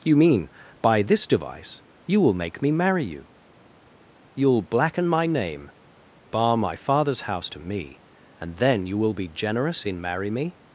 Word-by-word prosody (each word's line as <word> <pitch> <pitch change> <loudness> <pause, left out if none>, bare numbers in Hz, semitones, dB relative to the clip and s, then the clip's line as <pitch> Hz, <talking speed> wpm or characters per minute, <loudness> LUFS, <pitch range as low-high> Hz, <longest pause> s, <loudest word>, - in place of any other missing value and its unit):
"You 155 -2 +5
mean, 145 - +5 0.3
by 110 -2 +4
this 100 - +2
device - - -3 0.2
you 200 +4 +3
will 175 - +6
make 85 +5 -6
me 140 - +3
marry 180 0 +2
you? 70 - -11 1.1
You'll 135 -4 +3
blacken 160 - 0
my 165 0 +2
name, 85 - -3 0.6
bar 115 +1 +2
my 95 -7 -1
father's 140 - +1
house 90 -3 -5
to - - -12
me, 90 -7 -9 0.4
and 85 +1 -11
then 125 -7 +2
you 100 +3 -4
will 110 0 +1
be 95 -3 -6
generous 110 - -3
in 95 -4 -4
marry 90 +3 -4
me?" 145 +11 -4
110 Hz, 170 wpm, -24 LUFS, 90-150 Hz, 1.1 s, will